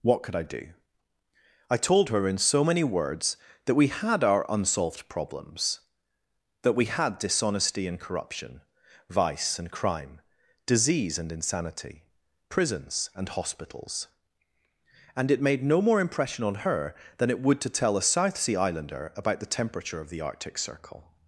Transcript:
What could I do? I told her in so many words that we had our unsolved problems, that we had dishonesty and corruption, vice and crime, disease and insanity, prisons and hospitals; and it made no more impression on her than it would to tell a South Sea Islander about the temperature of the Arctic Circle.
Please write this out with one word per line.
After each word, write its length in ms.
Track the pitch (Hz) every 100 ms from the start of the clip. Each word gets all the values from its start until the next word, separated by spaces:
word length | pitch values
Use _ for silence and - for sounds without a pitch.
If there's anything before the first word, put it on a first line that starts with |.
What 220 | 113 117
could 120 | -
I 80 | 90
do? 300 | 78 60 80 - _ _ _ _ _ _ _ _ _
I 80 | 123
told 320 | - 190 165
her 180 | 107 95
in 100 | 98
so 260 | - 143
many 200 | 156 170
words 540 | 151 90 73 78 - - - _
that 120 | - 131
we 100 | 139
had 360 | - 214 214
our 220 | 113 98 -
unsolved 580 | 104 92 - 85 - -
problems, 720 | 85 78 71 71 - - - _ _ _ _ _ _ _ _
that 120 | 123
we 100 | 117
had 340 | 113 170 147 95
dishonesty 640 | 101 - 107 101 - -
and 140 | 92 87
corruption, 600 | - 87 - - 58 64 _ _ _ - _
vice 500 | 95 85 71 - -
and 120 | 87
crime, 500 | - 98 82 69 78 _ _ _ _
disease 540 | - 120 123 170 90 76
and 120 | 80
insanity, 720 | 82 - 92 85 - - - _ _ _ _ _
prisons 600 | - 165 90 65 - -
and 140 | 95 95
hospitals; 800 | - - - 78 - - - - _ _ _ _ _ _ _ _ _ -
and 140 | - 131
it 100 | 131
made 240 | 139 135
no 200 | 135 165
more 180 | 214 214
impression 420 | 180 - 135 -
on 220 | 107 101
her 320 | 190 104 73 - - -
than 120 | 123
it 120 | 120
would 180 | 131 143
to 100 | 127
tell 280 | - 120 101
a 60 |
South 340 | - 175 190 185
Sea 180 | -
Islander 580 | 95 95 82 73 69 76 -
about 240 | 107 101
the 120 | 104
temperature 460 | - 113 90 - 82
of 120 | 76
the 100 | 85
Arctic 380 | 76 - - -
Circle. 540 | - - - - - _